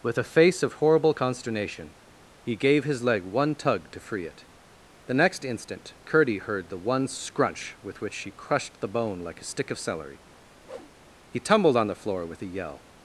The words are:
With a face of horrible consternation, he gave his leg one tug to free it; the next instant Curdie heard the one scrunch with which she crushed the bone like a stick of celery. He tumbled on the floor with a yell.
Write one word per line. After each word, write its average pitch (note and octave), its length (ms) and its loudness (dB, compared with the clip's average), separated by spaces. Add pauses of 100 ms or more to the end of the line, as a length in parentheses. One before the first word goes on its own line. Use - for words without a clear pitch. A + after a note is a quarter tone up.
With A#2+ 140 0
a B2 60 0
face E3+ 400 4
of B2+ 100 -2
horrible D#3 400 4
consternation, A2 840 -4 (460)
he A#2 140 -4
gave C#3 300 4
his C3+ 180 -2
leg A2+ 200 2
one C3+ 320 0
tug G#2+ 360 -2
to - 80 -14
free F#2 260 -6
it; - 200 -14 (640)
the C3 60 -2
next D#3+ 300 2
instant G#2+ 520 -10 (100)
Curdie C3+ 320 4
heard F#2 320 -6
the F#2 80 -10
one B2+ 300 0
scrunch - 760 -2
with G2+ 220 -10
which G#2+ 120 -6
she - 160 -10
crushed - 520 -4
the A#2 60 -4
bone G2+ 340 -2
like E2+ 200 -10
a - 40 -16
stick - 260 -6
of A#2 80 -6
celery. D2+ 420 -8 (1080)
He B2+ 100 -4
tumbled F#3+ 360 6
on A2 120 4
the F#2+ 80 -4
floor F#2 300 -4
with E2 160 -12
a G#2+ 40 -10
yell. F2 400 -10 (180)